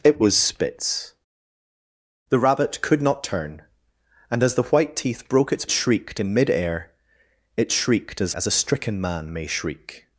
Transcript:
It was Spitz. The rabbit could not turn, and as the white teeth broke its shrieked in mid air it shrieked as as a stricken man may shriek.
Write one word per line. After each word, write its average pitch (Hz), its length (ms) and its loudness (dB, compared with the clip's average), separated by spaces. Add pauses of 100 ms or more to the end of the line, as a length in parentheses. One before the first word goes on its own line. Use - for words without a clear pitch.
It 147 160 4
was 104 160 4
Spitz. - 760 -4 (1160)
The 131 100 4
rabbit 135 420 2
could 151 200 2
not 139 220 0
turn, 78 380 -6 (680)
and 117 100 0
as 123 140 2
the 123 80 2
white 147 320 2
teeth - 340 -6
broke 131 240 4
its 113 160 -4
shrieked - 500 0
in 101 140 -2
mid 123 160 2
air 85 420 -2 (680)
it 113 140 0
shrieked - 500 -2
as 92 140 -2
as - 140 -4
a 104 40 -2
stricken - 500 -2
man 85 320 -4
may 82 140 -6
shriek. - 600 -8 (120)